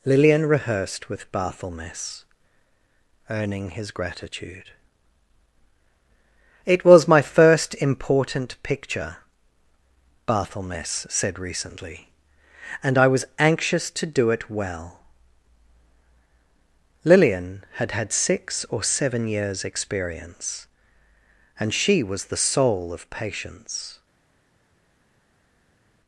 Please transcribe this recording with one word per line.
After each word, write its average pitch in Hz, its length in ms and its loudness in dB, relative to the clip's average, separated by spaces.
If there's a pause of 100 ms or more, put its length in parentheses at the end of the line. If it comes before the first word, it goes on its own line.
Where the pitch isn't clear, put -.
Lillian 151 440 4
rehearsed 113 640 -2
with - 220 -10
Barthelmess, 85 920 -8 (1040)
earning 101 420 -4
his 104 200 -10
gratitude. 90 800 -12 (1900)
"It 180 180 2
was 175 240 10
my 156 140 8
first 160 540 6
important 135 880 -2
picture," 85 540 -8 (1080)
Barthelmess 92 840 -4
said 90 280 -4
recently, 92 760 -12 (680)
"and 131 140 0
I 131 120 6
was 131 180 2 (120)
anxious 160 520 2
to - 160 -6
do 131 240 2
it 113 200 -2
well. 90 520 -6 (2000)
Lillian 98 680 4
had - 180 -4
had 113 220 -4
six - 560 -4
or 113 120 -4
seven 120 440 -2
years' 104 400 -4
experience, 87 1000 -8 (920)
and 110 160 -4
she 196 280 2
was 98 240 -6
the 92 120 -6
soul 95 560 0
of - 160 -16
patience." - 880 -12 (2000)